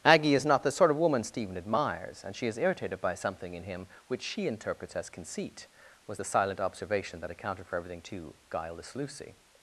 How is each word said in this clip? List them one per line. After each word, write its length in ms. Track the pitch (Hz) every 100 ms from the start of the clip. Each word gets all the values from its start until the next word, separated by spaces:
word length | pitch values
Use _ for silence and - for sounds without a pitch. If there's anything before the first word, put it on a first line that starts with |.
"Aggie 300 | 143 160 151
is 120 | 139
not 180 | 147 139
the 80 | 143
sort 180 | - 175
of 80 | 147
woman 260 | 165 131
Stephen 340 | 110 - 101 92
admires, 640 | 90 139 135 85 95 -
and 100 | 98
she 120 | 98 120
is 100 | 110
irritated 420 | 175 180 101 92
by 140 | 95
something 400 | 87 104 98 90
in 100 | 87
him 220 | 95 90 95 - _
which 160 | 127
she 240 | - - 180
interprets 480 | 107 101 85 90
as 160 | - -
conceit," 560 | - 82 - 165 - - - - - -
was 100 |
the 100 | 101
silent 360 | 98 117 98 98
observation 600 | 95 - 87 101 92 85
that 120 | 82
accounted 340 | 85 104 92 92
for 100 | 87
everything 240 | 87 87
to 320 | - 98 78 - _
guileless 460 | 87 82 85 -
Lucy. 400 | 123 143 - - - _ _